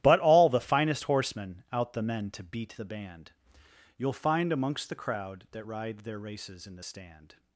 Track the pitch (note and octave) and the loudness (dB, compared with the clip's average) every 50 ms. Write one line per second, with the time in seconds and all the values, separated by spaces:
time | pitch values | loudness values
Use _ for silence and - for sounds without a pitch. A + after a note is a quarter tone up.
0 | - C#3 D#3+ - D#3 D#3 D#3 F3 E3+ D3 B2 A#2+ - - C#3 C#3+ D3+ D#3 D3 - | 8 8 6 8 8 8 8 10 8 8 4 2 2 2 2 2 4 2 0 -2
1 | - - C#3+ C3+ B2+ - - G#2+ G2+ F#2+ F2+ F2+ - _ - A#2+ A#2+ - - A#2 | 0 0 2 2 2 -2 -6 -8 -10 -10 -12 -16 -12 _ -2 -2 -2 -2 -2 -4
2 | A2 A2+ A2+ A2 G#2 G2+ - - F#2 E2+ - A#2 A2+ G#2+ - - G#2+ F2+ G#2+ G#2 | -2 -2 -2 -4 -6 -6 -8 -12 -16 -10 -8 -10 -10 -10 -10 -14 -10 -10 -10 -10
3 | G2+ F#2 F2 E2 D#2+ - _ _ _ _ - - - - - - - _ _ - | -10 -12 -14 -18 -20 -20 _ _ _ _ -20 -20 -20 -20 -20 -20 -20 _ _ -4
4 | A#2+ C3+ B2+ - - D#3 D#3 E3 F3 E3+ D#3+ C3+ C3 C#3 D3 - - - C3+ - | -4 -4 -4 0 0 2 2 2 2 0 0 0 0 -2 -4 -6 -8 -10 -12 -8
5 | - - A#2 G#2 G2 F#2+ F#2+ F#2 - _ - A2 G#2+ A2 A2 G#2+ A2 A2+ A2 G#2+ | -4 -4 -4 -4 -4 -8 -10 -12 -16 _ -14 -12 -10 -8 -8 -6 -6 -6 -8 -8
6 | G2+ A2+ G#2+ G#2 G#2 G#2 G#2 G#2 - - F#2+ F2 - G2+ F#2 F2+ F2+ - - G2 | -10 -10 -10 -8 -10 -10 -12 -12 -14 -16 -16 -16 -16 -16 -16 -14 -14 -14 -14 -16
7 | F#2 E2+ D#2+ D#2 D#2 D#2+ - _ _ _ _ | -18 -18 -20 -20 -20 -20 -20 _ _ _ _